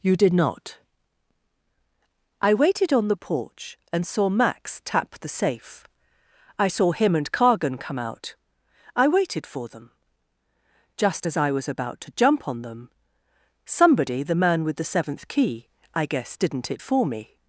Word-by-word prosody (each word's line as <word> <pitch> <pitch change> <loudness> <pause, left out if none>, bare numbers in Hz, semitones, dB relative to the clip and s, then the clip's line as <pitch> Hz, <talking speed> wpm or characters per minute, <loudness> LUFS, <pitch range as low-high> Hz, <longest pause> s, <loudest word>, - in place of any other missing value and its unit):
You 190 -1 +3
did 190 -1 +5
not. 170 -4 -1 1.6
I 205 +1 +5
waited 365 - +3
on 240 -6 +3
the 210 - +2
porch - - -7 0.2
and 170 +1 -1
saw 200 +1 +1
Max 225 +6 0
tap - - -2
the - - -10
safe. - - -3 0.7
I 200 -2 +2
saw 180 -1 +3
him 205 0 +2
and 150 -2 -2
Cargan 215 - +3
come 135 +1 -8
out. 115 -1 -8 0.6
I 250 +2 +5
waited 370 +3 +1
for 130 -5 -9
them. 115 +1 -20 1.1
Just 200 -4 0
as 165 - -2
I 145 -2 +1
was 135 0 -3
about 125 -4 -6
to - - -12
jump 275 - +3
on 125 -4 -5
them, 120 +1 -14 0.7
somebody 260 - +4
the 170 +3 -2
man 170 -2 +3
with 155 -2 -3
the 160 - -4
seventh 160 -4 -2
key, 160 - -1 0.3
I 160 -2 0
guess 135 -5 -4
didn't 140 -9 -3
it - - -7
for 265 -6 +1
me. 110 -5 -9
170 Hz, 160 wpm, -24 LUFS, 135-215 Hz, 1.6 s, did